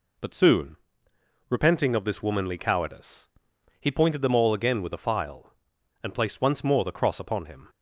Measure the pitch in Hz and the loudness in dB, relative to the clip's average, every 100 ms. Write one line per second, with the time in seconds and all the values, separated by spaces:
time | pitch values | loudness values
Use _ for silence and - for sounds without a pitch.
0 | _ _ 110 - 180 101 76 - _ _ | _ _ -12 4 6 6 0 -16 _ _
1 | _ _ _ _ _ 120 156 170 135 117 | _ _ _ _ _ 2 2 2 2 0
2 | 101 98 104 101 92 90 - 92 80 - | -2 -2 -2 0 -2 -4 0 0 -2 -8
3 | - - - _ _ _ _ _ 143 131 | -20 -20 -20 _ _ _ _ _ -4 2
4 | 165 147 131 123 113 107 117 117 87 - | 0 2 2 4 2 2 0 -2 -4 -6
5 | - 107 76 71 - _ _ _ _ _ | -4 -4 -4 -10 -20 _ _ _ _ _
6 | 104 - 110 - 131 147 139 139 90 - | -8 -4 -4 0 0 0 0 0 0 0
7 | 107 - 98 107 80 67 - _ | -2 -2 -6 -6 -6 -18 -20 _